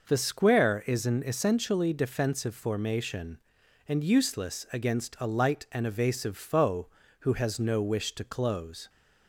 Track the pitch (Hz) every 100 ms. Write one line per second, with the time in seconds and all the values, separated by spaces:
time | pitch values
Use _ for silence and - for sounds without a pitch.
0 | - 135 - - 196 240 117 104 - 120
1 | 123 120 135 123 202 233 - 190 170 151
2 | 131 - 139 135 123 - 117 104 110 113
3 | 117 98 82 80 _ _ _ _ - 147
4 | 151 254 254 - 90 - - 123 120 117
5 | - - 117 113 131 147 - 123 117 104
6 | 123 127 110 101 - 156 131 90 - _
7 | _ _ 131 113 117 104 113 113 104 107
8 | - - - - 123 98 82 82 - _
9 | _ _